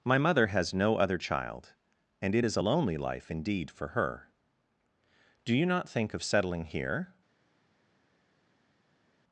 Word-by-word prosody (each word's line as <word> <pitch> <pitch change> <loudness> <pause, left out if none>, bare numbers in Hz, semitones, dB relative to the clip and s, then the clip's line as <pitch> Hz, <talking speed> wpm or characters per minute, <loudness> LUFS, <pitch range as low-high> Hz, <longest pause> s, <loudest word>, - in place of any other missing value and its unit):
My 130 +2 +5
mother 150 -5 +5
has 95 -4 0
no 105 +4 +3
other 95 -2 +2
child, - - -5 0.5
and 95 +2 0
it 120 0 +4
is 110 -5 0
a - - +3
lonely 80 - +2
life, 65 0 -6
indeed, 80 0 -3
for - - -9
her." - - -3 1.2
"Do 115 - +2
you 150 +7 +4
not 180 0 0
think 110 -3 -2
of - - -6
settling 90 -4 +1
here?" 180 - -5
100 Hz, 140 wpm, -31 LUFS, 85-120 Hz, 1.2 s, My